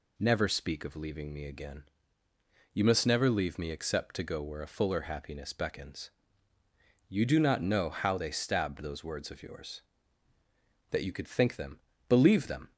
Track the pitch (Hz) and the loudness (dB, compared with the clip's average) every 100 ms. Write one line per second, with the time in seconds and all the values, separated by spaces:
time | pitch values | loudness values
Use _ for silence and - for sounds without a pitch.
0 | _ _ 107 113 101 - - 76 76 76 | _ _ 2 4 2 0 -2 -4 -6 -8
1 | 78 76 73 73 71 69 71 71 - _ | -8 -6 -8 -8 -10 -10 -10 -12 -16 _
2 | _ _ _ _ _ _ _ 101 107 113 | _ _ _ _ _ _ _ 2 4 6
3 | 120 120 131 107 90 82 82 78 - 101 | 4 4 4 4 0 -2 -6 -4 -2 -2
4 | - - 80 80 73 76 76 - 101 87 | -2 -8 -4 -4 -4 -8 -10 0 0 0
5 | 78 73 - 73 71 - 78 - 71 69 | -2 -8 -8 -10 -10 -6 -6 -6 -16 -14
6 | - _ _ _ _ _ _ _ _ _ | -16 _ _ _ _ _ _ _ _ _
7 | _ 95 120 156 151 117 87 104 82 - | _ 0 4 4 4 2 2 2 0 0
8 | 101 95 80 - - 95 76 71 73 71 | 0 0 -4 -4 -2 0 0 -6 -8 -8
9 | 82 76 - - - - - - _ _ | -8 -8 -10 -14 -14 -14 -14 -16 _ _
10 | _ _ _ _ _ _ _ _ _ - | _ _ _ _ _ _ _ _ _ -4
11 | 90 - 85 - 123 - 71 73 _ _ | -4 -6 -4 0 0 0 -12 -12 _ _
12 | _ 123 151 180 - 69 - | _ 8 8 6 0 -10 -10